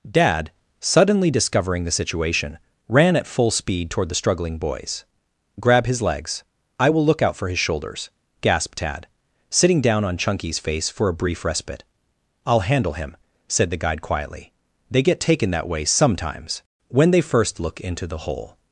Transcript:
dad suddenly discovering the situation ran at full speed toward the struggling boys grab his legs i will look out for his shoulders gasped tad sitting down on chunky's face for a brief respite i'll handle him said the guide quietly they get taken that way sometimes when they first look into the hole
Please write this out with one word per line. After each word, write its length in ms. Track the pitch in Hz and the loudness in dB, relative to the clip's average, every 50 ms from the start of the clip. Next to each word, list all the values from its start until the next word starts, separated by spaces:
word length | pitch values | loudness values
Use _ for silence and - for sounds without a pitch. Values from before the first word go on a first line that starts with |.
| _ 110 | _ 0
dad 420 | - 160 170 123 85 78 80 - _ _ _ _ _ _ | 2 4 4 4 2 0 -4 -6 _ _ _ _ _ _
suddenly 500 | - - - 160 196 190 208 196 185 170 | -6 2 4 6 6 6 4 2 2 2
discovering 540 | 127 117 - - - 107 87 92 90 87 87 | 2 0 -2 2 0 0 0 0 -2 -2 -2
the 80 | 85 | -4
situation 640 | - - 85 - - 82 80 82 82 - - 73 78 - _ _ _ _ _ | -2 -2 -4 -4 -2 -2 -2 0 -2 -2 -4 -6 -10 -14 _ _ _ _ _
ran 280 | - 110 135 165 185 175 | 0 4 4 4 6 4
at 120 | 135 - | 0 -2
full 240 | - - - 120 113 | -2 0 0 2 2
speed 400 | - - - - 95 87 87 82 | 0 -2 -4 -2 -4 -4 -4 -4
toward 180 | - - 95 82 | -2 -4 -4 -2
the 60 | 87 | -4
struggling 440 | - - 110 95 82 85 82 80 80 | -2 0 0 0 0 -2 -6 -4 -4
boys 460 | 80 76 65 - - - - - - _ _ _ _ _ _ _ _ _ _ - | -4 -4 -4 -6 -8 -10 -12 -12 -12 _ _ _ _ _ _ _ _ _ _ -2
grab 280 | 107 123 123 123 123 | 2 4 4 4 4
his 140 | 120 127 117 | 0 -2 0
legs 420 | 113 87 76 71 73 - - - _ _ _ _ _ _ _ | 0 -2 -2 -2 -6 -10 -10 -12 _ _ _ _ _ _ _
i 100 | - 127 | 0 2
will 160 | 147 160 160 151 | 2 4 4 2
look 180 | 151 156 - | 2 2 2
out 140 | - - 151 | 2 0 0
for 120 | - 98 | -2 -6
his 100 | 92 90 | -4 -4
shoulders 520 | 85 - - 82 76 - 50 - - - - _ _ _ _ _ _ | -2 -2 -2 -2 -4 -4 -8 -10 -12 -14 -16 _ _ _ _ _ _
gasped 380 | - 113 87 82 - - - | 0 0 2 2 -2 -6 -8
tad 300 | - - 78 69 67 - _ _ _ _ _ _ _ _ _ | -8 -6 -6 -8 -10 -14 _ _ _ _ _ _ _ _ _
sitting 320 | - - - 180 185 156 | 0 2 4 4 4 4
down 220 | 117 120 107 107 104 | 4 2 2 2 0
on 140 | 92 90 | 0 -2
chunky's 420 | 85 - 110 101 90 - 82 78 - | -2 -2 -2 -2 -2 -4 -6 -6 -6
face 280 | - - 78 78 - | -4 -4 -4 -2 -4
for 200 | - - - 113 | -6 -4 -2 0
a 120 | 95 85 82 | 0 0 0
brief 240 | 92 87 82 - - | -2 -2 -2 -2 -4
respite 400 | 85 80 - - - 69 64 - _ _ _ _ _ _ _ _ _ _ _ _ | -4 -4 -4 -8 -10 -14 -14 -16 _ _ _ _ _ _ _ _ _ _ _ _
i'll 140 | - 120 113 | 2 2 2
handle 320 | 85 95 143 135 104 85 | 2 2 0 0 0 -2
him 240 | 78 90 80 69 - _ _ _ _ _ _ | -4 -6 -10 -10 -12 _ _ _ _ _ _
said 240 | _ - - 101 85 | _ 0 0 0 0
the 100 | 90 82 | 0 -2
guide 200 | 87 82 78 73 | -2 -2 -4 -4
quietly 520 | - - 85 76 73 - - - - _ _ _ _ _ _ _ _ | -4 -4 -4 -4 -4 -8 -12 -18 -18 _ _ _ _ _ _ _ _
they 140 | _ 113 131 | _ 0 2
get 180 | 135 175 165 - | 4 4 0 2
taken 300 | - - 165 151 117 95 | 2 0 2 2 2 0
that 180 | 87 80 - | 0 -2 -2
way 160 | - 85 78 76 | -4 -4 -4 -2
sometimes 760 | - - - 156 131 98 - - 76 - - - - - - _ _ _ _ _ _ | -2 2 4 4 4 4 0 -2 -8 -8 -8 -12 -12 -12 -14 _ _ _ _ _ _
when 200 | - 127 156 180 | 2 4 4 6
they 120 | 180 180 | 6 4
first 360 | 156 - - 120 104 - - | 2 4 2 2 2 2 -2
look 220 | - 85 80 - - | -4 -6 -6 -6 -6
into 260 | - 92 87 - 95 | -8 -8 -6 -6 -6
the 120 | 82 82 | -6 -8
hole 380 | 80 - 82 71 64 55 - - _ _ _ | -8 -6 -6 -6 -6 -8 -12 -16 _ _ _